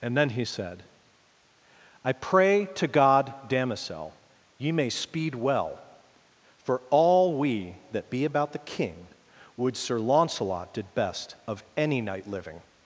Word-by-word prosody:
And 120 +3 -3
then 150 -1 +5
he 120 0 -3
said: - - -7 1.2
I 130 - +1
pray 190 +8 +4
to 185 -3 +1
God, 135 -1 +4
damosel, 130 -1 -3 0.4
ye 145 +5 -2
may 150 -6 +1
speed 160 +6 -3
well, 135 +4 -1 0.8
for 125 0 -2
all 170 +3 +6
we 105 -11 -2
that - - -6
be 130 +4 -1
about 145 -1 0
the 150 - -7
king 90 - -6 0.5
would 125 0 -1
Sir 125 -1 -2
Launcelot 110 - +1
did 105 -5 -9
best - - -3
of 105 -1 -7
any 150 -4 +1
knight 95 -2 -7
living. 100 -3 -10
135 Hz, 140 wpm, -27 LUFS, 115-150 Hz, 1.2 s, all